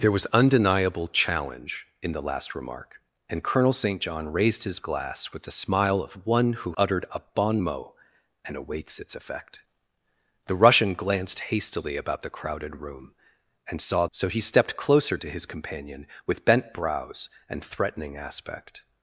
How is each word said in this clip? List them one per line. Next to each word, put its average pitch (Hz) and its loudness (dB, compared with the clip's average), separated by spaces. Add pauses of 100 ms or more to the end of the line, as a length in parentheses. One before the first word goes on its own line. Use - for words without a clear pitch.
There 104 4
was - 0
undeniable 95 4
challenge 69 -2 (160)
in 85 -4
the 76 -4
last 69 -4
remark, 64 -12 (280)
and 85 -4
Colonel 131 4
Saint 101 0
John 78 -4
raised 107 2
his 92 -4
glass 69 -6
with - -12
the - -8
smile 98 2
of 92 -12
one 120 2
who 95 -6
uttered 98 2
a - -6 (120)
bon 107 2
mot 69 -4 (520)
and 76 -8
awaits 73 -6
its - -10
effect. - -12 (840)
The 95 -2
Russian 101 6
glanced 95 -4
hastily 78 -2
about 73 -4
the - -8
crowded 76 -8
room 69 -14 (540)
and 80 -4
saw 87 2
so - -2
he 107 -2
stepped - 4
closer 143 2
to - -8
his 82 -6
companion 73 -10 (220)
with - -2
bent 123 4
brows 76 -4 (200)
and 73 -6
threatening 76 -6
aspect. - -10 (200)